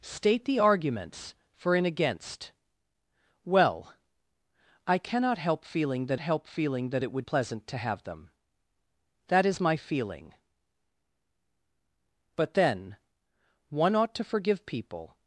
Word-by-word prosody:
"State 220 +3 +1
the 275 -2 +1
arguments, 185 - +2 0.2
for 180 0 +1
and 180 0 +3
against." 155 -7 -3 0.9
"Well! - - +3 0.9
I 180 0 +4
cannot 245 +5 0
help 160 -2 -1
feeling 135 -6 -2
that 135 -1 -1
help 155 0 -2
feeling 130 -6 -3
that 130 -1 -1
it 130 - -2
would 130 -2 -5
pleasant 120 -5 -3
to 130 - -7
have 105 -6 -4
them." 80 -3 -13 1.0
"That 185 +1 +6
is 195 -1 +1
my 160 -2 +3
feeling." 130 -10 -6 2.0
"But 155 -1 -1
then, 105 - +2 0.7
one 165 +7 +2
ought 225 +1 +2
to 230 - -4
forgive 210 -2 -1
people?" 90 - -10
155 Hz, 125 wpm, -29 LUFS, 125-190 Hz, 2.0 s, That